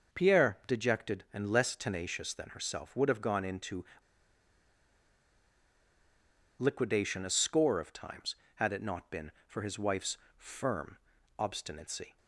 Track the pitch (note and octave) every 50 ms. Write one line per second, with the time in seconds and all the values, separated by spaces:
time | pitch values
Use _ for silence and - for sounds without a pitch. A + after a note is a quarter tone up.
0 | _ _ _ - F3 F#3+ G3 F3+ C#3+ A#2 G2 - - - B2+ A2 G#2+ B2 A2+ -
1 | - - G#2 F#2 - _ - G#2 G2+ G2+ G#2+ B2 B2+ - - - - - G2 E2+
2 | F2 F#2+ - - - - - - - - - - - - - D2+ D2 - - B2
3 | C#3 C#3 B2 G#2+ A2 A#2 G#2 G2 F#2+ F#2+ F#2+ F#2 - - G2+ F2+ - - - -
4 | _ _ _ _ _ _ _ _ _ _ _ _ _ _ _ _ _ _ _ _
5 | _ _ _ _ _ _ _ _ _ _ _ _ _ _ _ _ _ _ _ _
6 | _ _ _ _ _ _ _ _ _ _ _ - B2 B2 - - C3 G#2 A2 G#2
7 | G2+ - - F#2+ F#2 F#2 - - - - - D#3+ D#3+ C#3+ G#2+ E2+ D2+ - _ -
8 | - - - - - - - _ _ _ _ - A2 G#2 G2+ F#2+ G#2+ G#2 F2+ E2+
9 | - _ - E2 D#2 D2+ _ _ _ _ - G#2+ G2+ G#2 - - G2+ G#2 F#2+ F#2+
10 | - - - - - _ _ _ - - - - - C3+ A2 D#2+ C#2+ - - _
11 | _ _ _ _ _ _ _ - G#2+ G2+ - - - - D2+ D2 D2+ - - -
12 | F2 - _ _ _